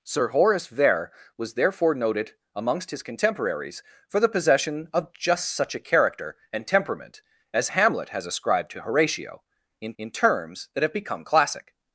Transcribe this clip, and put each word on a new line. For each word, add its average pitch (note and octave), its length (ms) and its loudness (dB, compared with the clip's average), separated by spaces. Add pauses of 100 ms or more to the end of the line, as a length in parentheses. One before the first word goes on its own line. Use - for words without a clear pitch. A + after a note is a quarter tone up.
Sir B2 260 -2
Horace F3 380 2
Vere A2 440 2 (260)
was A2+ 160 -6
therefore E3 420 2
noted A2 380 -2 (220)
amongst A#2+ 360 -4
his C#3 120 -8
contemporaries A2 800 -2 (280)
for G3 100 0
the A3+ 80 4
possession D#3+ 680 2
of E3 200 -2
just - 420 -2
such - 180 -4
a A#2+ 60 -6
character F#2 560 0 (160)
and A2 160 -8
temperament A2 540 -2 (320)
as B2+ 160 0
Hamlet F3 420 0
has G2 160 -6
ascribed F2 460 -2
to F#2 100 -12
Horatio, C3+ 640 -2 (380)
in A2 160 -10
in A2 120 -10
terms F#2+ 640 -2
that C#3 80 -2
have D#3 120 -2
become G#2 300 -8
classic. - 520 0 (180)